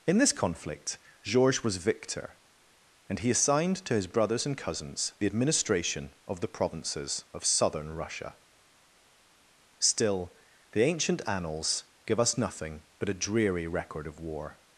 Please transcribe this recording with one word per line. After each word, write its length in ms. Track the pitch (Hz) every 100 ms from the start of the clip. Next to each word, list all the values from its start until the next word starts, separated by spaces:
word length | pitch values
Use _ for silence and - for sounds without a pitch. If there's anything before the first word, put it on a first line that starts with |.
| -
In 100 | 214
this 160 | 277
conflict 640 | - 92 82 82 73 - - - -
Georges 420 | 101 123 131 131
was 140 | 117 92
victor, 640 | 92 - - - - - _ _ _ _ _ _ -
and 120 | 98
he 100 | 120
assigned 560 | 113 - 143 175 190
to 80 | -
his 140 | 113 90
brothers 400 | 117 104 117 147
and 100 | 135
cousins 560 | - 80 73 69 - -
the 80 |
administration 880 | 104 104 131 156 - 92 - 78 71 -
of 140 | - 90
the 80 | 107
provinces 760 | - 90 82 - 78 71 - -
of 100 | 85
southern 480 | - - 107 78 76
Russia. 460 | 80 76 - - - _ _ _ _ _ _ _ _ _ _ _ _ _ _
Still 520 | - - 110 98 87 - - _ _
the 120 | 104
ancient 380 | 131 170 - 180 -
annals 580 | 95 85 78 78 - - _ -
give 120 | 110
us 180 | 117 -
nothing 460 | 101 - 80 78 - _
but 120 | 95
a 100 | 95
dreary 480 | 98 113 104 90 82
record 400 | 85 - 80 76
of 140 | 78
war. 400 | 82 76 76 - _